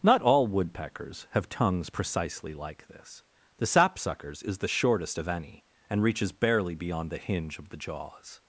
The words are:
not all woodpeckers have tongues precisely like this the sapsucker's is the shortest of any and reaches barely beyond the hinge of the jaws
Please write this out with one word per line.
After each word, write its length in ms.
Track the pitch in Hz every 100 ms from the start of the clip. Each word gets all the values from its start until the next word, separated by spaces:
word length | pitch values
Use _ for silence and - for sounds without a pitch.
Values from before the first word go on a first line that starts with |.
not 200 | 196 240
all 240 | 123 143 120
woodpeckers 800 | 98 85 - 76 - 69 - -
have 160 | 107 90
tongues 440 | - 107 90 82
precisely 640 | - - - 85 - 80
like 340 | 76 76 76 -
this 360 | - - - _ _ _ _
the 80 |
sapsucker's 760 | 120 175 180 - 95 76 71 76
is 180 | 101 95
the 80 | 98
shortest 500 | - 127 110 82 -
of 100 | 82
any 380 | 87 76 - _ _ _
and 120 | 104
reaches 300 | 110 113 95
barely 420 | - 113 113 90
beyond 380 | 80 87 82 82
the 60 | 78
hinge 420 | - 92 80 -
of 80 | 76
the 100 | 78
jaws 600 | - 73 73 - - -